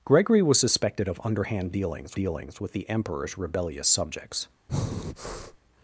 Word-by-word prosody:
Gregory 205 - +6
was 140 - +6
suspected 110 -4 +3
of 90 -2 -5
underhand 105 -4 -2
dealings 95 +1 -5
dealings 80 -9 -5
with - - -8
the - - -7
Emperor's 110 0 -4
rebellious 85 -3 -4
subjects. - - +2
105 Hz, 125 wpm, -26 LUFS, 95-125 Hz, -, Gregory